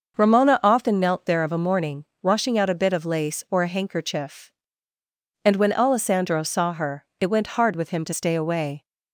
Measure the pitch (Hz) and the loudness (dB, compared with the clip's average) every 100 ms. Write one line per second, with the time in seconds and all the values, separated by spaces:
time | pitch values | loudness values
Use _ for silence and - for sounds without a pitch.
0 | _ - 214 226 277 254 202 240 240 202 | _ 2 4 6 6 4 4 2 2 0
1 | 180 180 - 165 156 170 175 190 156 143 | 0 -2 -2 0 0 -2 0 -2 -2 -8
2 | - _ 185 214 - 226 196 170 190 180 | -16 _ 0 0 0 0 0 0 0 0
3 | 165 160 151 - - 185 175 190 190 165 | -2 -2 -4 -6 -4 -2 -2 -4 -4 -6
4 | - 156 139 - - _ _ _ _ _ | -6 -8 -8 -14 -20 _ _ _ _ _
5 | _ _ _ _ 208 202 208 - 254 247 | _ _ _ _ 0 2 2 2 2 2
6 | - 185 180 160 156 - 175 165 147 143 | 0 0 0 -2 -2 -2 -2 -2 -6 -6
7 | _ _ 185 220 214 - 233 160 165 170 | _ _ -2 0 -2 0 0 0 -4 -4
8 | 160 - 170 165 156 170 147 143 _ _ | -4 -4 -2 -2 -2 -2 -4 -8 _ _
9 | _ | _